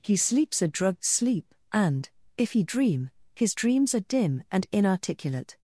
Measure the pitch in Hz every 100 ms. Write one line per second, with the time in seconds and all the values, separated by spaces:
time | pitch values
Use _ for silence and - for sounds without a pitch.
0 | - 190 - 247 311 - 170 - 190 180
1 | - - 240 208 - _ _ 214 185 135
2 | 131 _ - - 233 226 165 247 262 135
3 | 131 _ - - 214 - 233 262 269 233
4 | - 262 180 131 - 190 - 208 202 190
5 | - 160 147 131 - - _